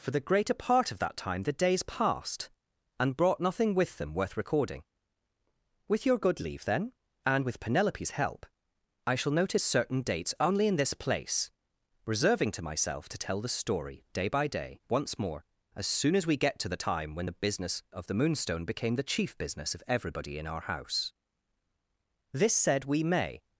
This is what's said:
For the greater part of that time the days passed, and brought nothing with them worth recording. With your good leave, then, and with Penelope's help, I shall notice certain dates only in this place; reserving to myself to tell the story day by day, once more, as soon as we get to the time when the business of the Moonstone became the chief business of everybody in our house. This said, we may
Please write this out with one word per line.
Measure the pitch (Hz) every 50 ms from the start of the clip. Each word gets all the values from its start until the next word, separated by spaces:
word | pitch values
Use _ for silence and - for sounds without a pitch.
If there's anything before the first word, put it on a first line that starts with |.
For | - -
the | 127 147 127
greater | - 185 202 214 - 247
part | - - - 247 254 247 -
of | 107
that | 92 98 82 -
time | - - 98 90 92 98
the | 147 143
days | - 180 185 185 180 -
passed, | - - - 233 185 - 127 - - - - - - _ _ _ _ _ _ _ _ _ -
and | 127 135 127
brought | - 170 185 180 -
nothing | 175 185 180 - 226 214 196
with | 185 180 - - -
them | 165 73 78
worth | 87 95 - -
recording. | - - - - 151 127 85 71 67 - _ _ _ _ _ _ _ _ _ _ _ _ _ _ _ _ _ _ _ _
With | - 202 220 -
your | 262 254
good | 226 - 185 175 -
leave, | 87 80 71 - -
then, | 101 101 135 202 254 _ _ _ _ _ _ _
and | 131 135 139 135
with | 127 - -
Penelope's | - 110 120 170 208 196 - - 85 - -
help, | - 135 80 - - - - _ _ _ _ _ _ _ _ _ _ _
I | 120 127
shall | 127 - 147
notice | 143 165 185 185 - 202 - - -
certain | 127 117 - 127 131
dates | 131 - 95 82 85 - - _
only | 135 170 196 202 214
in | 214 196
this | 147 139 - -
place; | _ - 139 113 78 - - - - - - _ _ _ _ _ _ _ _ _ _ _
reserving | 113 110 107 139 190 240 214 151 110 -
to | - 85
myself | 78 78 80 - 87 71 71 - -
to | -
tell | - - - 95 101
the | 107 123
story | - - - - 104 85 69 69 67 - _ _
day | _ 95 92
by | 107 - 139 147
day, | 147 - 90 69 65 67 - _ _
once | 113 139 - - - -
more, | 104 87 76 73 - _ _ _ _ _ _
as | - 101
soon | - - - - 143 180
as | 196 170
we | 165 151 131 -
get | 143 - -
to | - 92
the | 87 -
time | - - 90 80 78 76 76
when | 85 87
the | 90 90 _
business | - 104 101 - 90 85 - - _ _
of | - 92 90
the | - 95 104
Moonstone | 139 165 160 - - - 85 82 85
became | - - - - 113 120
the | 127 135 -
chief | - - 202 - -
business | _ 80 - - - 76 - -
of | - -
everybody | - 127 - - 85 78 76 73 73 71
in | 76 78
our | 78 80 80
house. | - - 87 71 64 - - - - - _ _ _ _ _ _ _ _ _ _ _ _ _ _ _ _ _ _ _ _ _ _ _ _ -
This | 135 190 226 -
said, | - - 170 139 135 135
we | 139 143 156
may | 156 165 180 165 101 71 60 - _ _ _